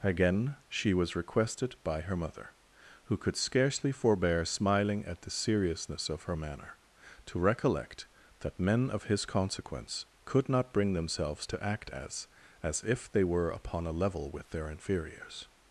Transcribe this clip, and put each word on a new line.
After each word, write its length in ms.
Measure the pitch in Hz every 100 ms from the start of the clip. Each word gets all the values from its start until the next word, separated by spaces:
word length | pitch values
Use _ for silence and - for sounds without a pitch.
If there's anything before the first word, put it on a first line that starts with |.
Again 540 | 101 87 90 95 127 143 _
she 260 | - 107
was 200 | 90 85
requested 600 | 87 - 117 110 - 123 -
by 180 | - 78
her 160 | 85 92
mother, 380 | 80 - - _ _ - - -
who 120 | - 107
could 180 | 101
scarcely 560 | - - 127 135 - 139
forbear 540 | 131 120 101 87 85
smiling 600 | 82 - 101 101 104 104
at 160 | 87 87
the 80 | -
seriousness 800 | - - 107 90 80 - 76 -
of 140 | 76
her 120 | -
manner, 440 | 82 76 71 - - _ _ - -
to 140 | - 90
recollect 680 | 92 - 143 76 - - - - - -
that 200 | - -
men 300 | 90 117 131
of 140 | 104
his 200 | - 101
consequence 800 | - 101 95 - - 67 57 - - _
could 220 | - 135 135
not 260 | 127 123
bring 200 | 101 101
themselves 520 | 90 82 - 76 76 -
to 160 | -
act 280 | 101 107 -
as 400 | 67 - - - - - -
as 200 | 82 78
if 260 | 110 - -
they 140 | 110
were 260 | 90 87 85
upon 360 | - - 85 82
a 60 |
level 380 | 80 98 87 71
with 200 | 71 -
their 180 | 82 78
inferiors. 800 | 78 - 92 78 - - - - _ _